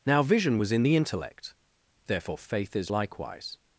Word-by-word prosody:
Now 145 +1 +5
vision 145 - +3
was 105 -1 0
in 115 +2 +3
the 150 +4 +5
intellect. 155 -1 -3 0.5
Therefore - - -3
faith 100 0 -5
is 100 0 -3
likewise. 105 0 -5
115 Hz, 160 wpm, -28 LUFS, 105-145 Hz, 0.5 s, Now